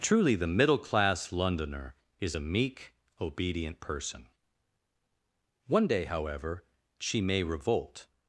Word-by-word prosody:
Truly 210 - +6
the 90 -5 0
middle 135 - +5
class 100 -5 +2
Londoner 80 -8 -2 0.3
is - - -3
a 85 - -2
meek, 105 - -2 0.3
obedient 85 -2 -4
person. - - -6 1.4
One 210 +9 +5
day, - - +1
however, 80 +1 -5 0.4
she 115 - 0
may 95 -1 +2
revolt. 80 -5 -2
90 Hz, 115 wpm, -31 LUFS, 80-115 Hz, 1.4 s, Truly